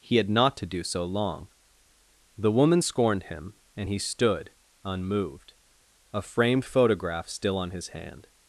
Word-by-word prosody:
He 120 - +2
had 105 -3 +2
not 125 +6 +4
to - - -7
do 90 -2 -6
so 90 0 -3
long. 95 -1 -4 0.9
The 110 - +2
woman 150 +9 +6
scorned 115 - +1
him, - - -12 0.2
and 100 -1 -6
he 100 0 -3
stood - - 0 0.3
unmoved, 95 +1 -5 0.6
a - - -3
framed 120 +3 +2
photograph 105 -11 +2
still 100 -2 -2
on 90 -2 -4
his 90 -1 -9
hand. - - -15
105 Hz, 155 wpm, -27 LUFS, 95-120 Hz, 0.9 s, woman